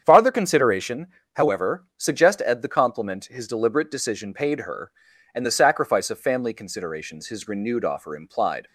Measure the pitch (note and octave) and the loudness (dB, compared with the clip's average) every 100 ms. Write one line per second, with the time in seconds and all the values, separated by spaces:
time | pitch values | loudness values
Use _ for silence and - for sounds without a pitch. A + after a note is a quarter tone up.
0 | - F3 A#3+ B3 F#3 D3+ B2+ F#2+ - B2+ | 10 8 8 0 0 4 4 2 -4 -10
1 | F3 _ _ - D3+ F#2+ F#2+ F3+ _ _ | -12 _ _ 0 0 0 -2 -4 _ _
2 | - D3+ E3+ G3+ G#2+ A#2+ A2+ - B2+ - | -6 4 4 4 -2 -2 0 0 0 0
3 | G#2 F#2+ - B2 A2 A2+ A2+ C3 D#3 C3+ | -6 -8 -10 -14 -8 -2 0 0 -4 -6
4 | - G#2 G#2 F#2 D3 D3 F2+ A1+ - _ | -6 -6 -8 -6 -4 -4 -8 -12 -14 _
5 | _ _ _ - A#2+ - D3 - D3 G#2 | _ _ _ -6 -4 4 4 4 0 0
6 | - A2 C#3 B2+ A#2+ G2+ G2 G#2+ F2 D#2 | 0 -4 -2 -2 -4 -8 -12 -8 -8 -8
7 | - D#2+ - G#2+ G#2+ G2+ G#2+ A#2+ F#2+ D2 | -12 -16 -14 -12 -8 -6 -2 -2 -2 -4
8 | D#2+ D2+ D#2+ - G2 C2 - | -8 -14 -8 -2 -2 -2 -10